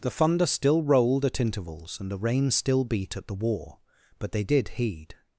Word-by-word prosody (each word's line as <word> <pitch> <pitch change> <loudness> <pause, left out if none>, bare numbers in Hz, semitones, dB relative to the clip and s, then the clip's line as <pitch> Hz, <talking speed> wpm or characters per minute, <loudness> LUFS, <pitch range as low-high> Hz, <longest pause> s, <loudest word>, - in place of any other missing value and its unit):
The 125 - -3
thunder 170 +2 +2
still 150 +3 +4
rolled 135 -2 +3
at 135 - -2
intervals 90 -8 -5
and 95 0 -8
the 100 - -5
rain 125 +7 0
still 130 +1 +4
beat 105 -5 -4
at - - -11
the 100 - -7
war, 105 -5 -5 0.4
but - - -8
they 105 -1 -2
did 140 +5 +1
heed. 105 -10 -6
120 Hz, 200 wpm, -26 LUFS, 100-135 Hz, 0.4 s, still